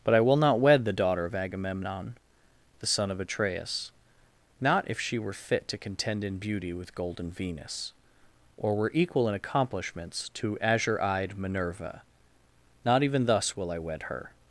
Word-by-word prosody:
But 110 Hz, -, +4 dB
I 115 Hz, -, +9 dB
will 130 Hz, +4 st, +7 dB
not 145 Hz, -6 st, +6 dB
wed 140 Hz, -2 st, +8 dB
the 105 Hz, -, +1 dB
daughter 90 Hz, -2 st, +2 dB
of 85 Hz, -, -6 dB
Agamemnon, 95 Hz, +2 st, -5 dB, 0.6 s
the -, -, -7 dB
son 100 Hz, -2 st, +3 dB
of 95 Hz, -, -5 dB
Atreus, 95 Hz, -, -2 dB, 0.7 s
not -, -, +4 dB
if -, -, -4 dB
she 120 Hz, -, -1 dB
were 100 Hz, -3 st, -6 dB
fit -, -, -2 dB
to -, -, -3 dB
contend 105 Hz, +1 st, -3 dB
in 95 Hz, -2 st, -4 dB
beauty 100 Hz, -3 st, -4 dB
with 90 Hz, 0 st, -11 dB
golden 90 Hz, -1 st, -6 dB
Venus, 90 Hz, -5 st, -7 dB, 0.6 s
or 105 Hz, -1 st, 0 dB
were 105 Hz, +2 st, 0 dB
equal 160 Hz, -8 st, +3 dB
in 100 Hz, -, -1 dB
accomplishments 95 Hz, -6 st, -3 dB
to 105 Hz, -1 st, -3 dB
azure 110 Hz, 0 st, +3 dB
eyed 95 Hz, 0 st, -1 dB
Minerva; 95 Hz, -2 st, -5 dB, 0.8 s
not 125 Hz, +3 st, +5 dB
even 140 Hz, -3 st, +3 dB
thus 120 Hz, -, +3 dB
will 85 Hz, -, -5 dB
I 85 Hz, -, -4 dB
wed 80 Hz, -2 st, -7 dB
her. -, -, -8 dB
100 Hz, 170 wpm, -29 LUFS, 90-115 Hz, 0.8 s, I